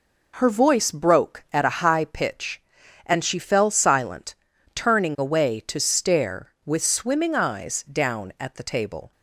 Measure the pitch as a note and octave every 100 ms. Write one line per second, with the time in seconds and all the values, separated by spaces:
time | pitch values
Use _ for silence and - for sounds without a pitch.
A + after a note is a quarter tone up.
0 | _ _ _ - B3+ G#3 C#4+ B3 - D3+
1 | E3 E3 G#2+ - _ D3 C#3 - F3 D#3+
2 | D#3 - D3 - - - _ _ - _
3 | - E3+ E3 F3+ - G3 G#3 - E3+ C3+
4 | A2+ F2+ - - _ _ _ - A#3 A3
5 | F3 C#3+ C3+ D#3+ C#3 A2 - D3+ - -
6 | - E3+ G#2+ F#2 - _ - D#3 - -
7 | A#3+ D4 E4 D4 D#3+ G2+ F2 - - C#3+
8 | C3+ A2+ F#2 - C3 - - B2+ G#2 D#2+
9 | - _